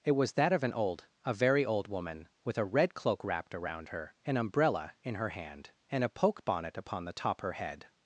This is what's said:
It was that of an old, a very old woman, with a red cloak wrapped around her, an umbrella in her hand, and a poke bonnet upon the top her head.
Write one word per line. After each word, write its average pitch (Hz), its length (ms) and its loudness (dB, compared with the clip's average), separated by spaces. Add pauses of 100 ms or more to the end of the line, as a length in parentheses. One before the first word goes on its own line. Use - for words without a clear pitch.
It 151 80 2
was 135 220 4
that 156 180 4
of 165 120 2
an 127 100 -2
old, 95 320 -2 (200)
a 127 80 0
very 131 300 4
old 107 240 0
woman, 85 400 -6 (160)
with 120 140 -2
a 110 80 2
red 135 300 4
cloak - 280 0
wrapped 87 300 -2
around 82 360 -6
her, 80 260 -8 (100)
an 135 100 -2
umbrella 113 580 2 (100)
in 120 120 -6
her 104 140 -2
hand, 76 420 -12 (200)
and 131 120 2
a 120 60 2
poke - 340 0
bonnet 82 340 -2
upon 92 280 -6
the 85 80 -8
top - 280 -2
her 95 100 -2
head. 76 340 -8 (200)